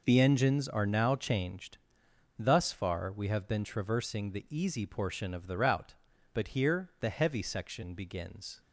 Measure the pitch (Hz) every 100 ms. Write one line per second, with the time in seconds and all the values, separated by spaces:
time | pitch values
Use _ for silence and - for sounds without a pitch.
0 | - 123 131 135 135 143 135 110 101 107
1 | 117 135 - 110 90 95 - - _ _
2 | _ _ _ - 113 165 - - 95 87
3 | 92 104 101 107 92 107 101 113 98 117
4 | - 110 101 98 - 151 185 123 101 -
5 | 95 - 95 90 92 90 131 101 - -
6 | _ _ _ 117 104 131 139 180 185 _
7 | 113 - 156 127 - 95 - - 90 87
8 | 92 90 87 92 - - _